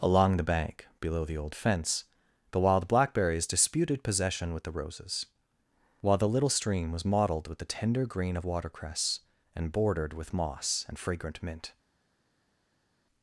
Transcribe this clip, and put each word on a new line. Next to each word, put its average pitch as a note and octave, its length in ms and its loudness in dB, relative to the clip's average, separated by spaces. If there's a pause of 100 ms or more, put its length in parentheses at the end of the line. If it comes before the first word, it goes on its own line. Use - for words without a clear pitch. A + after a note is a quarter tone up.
Along F#2+ 340 6
the E2+ 60 0
bank D#2+ 440 -2 (120)
below E2 260 0
the D#2+ 120 -6
old D2+ 160 -6
fence, - 520 0 (480)
the F#2 80 2
wild F#2+ 260 4
blackberries F#2+ 600 2
disputed D3 580 0
possession F#2 480 -2
with D#2+ 100 -6
the F2 80 -8
roses; E2 560 -8 (760)
while G2 140 6
the G#2 120 4
little C3+ 200 2
stream F2+ 440 0
was E2 120 -6
mottled F#2+ 440 2
with D#2+ 100 -10
the - 160 -10
tender A#2+ 320 0
green F2+ 300 -2
of F2 100 -4
watercress E2 760 -6 (340)
and E2 180 -4
bordered F2 400 0
with D#2+ 220 -8
moss - 520 -4
and - 120 -12
fragrant E2 440 -6
mint. E2 300 -10 (1500)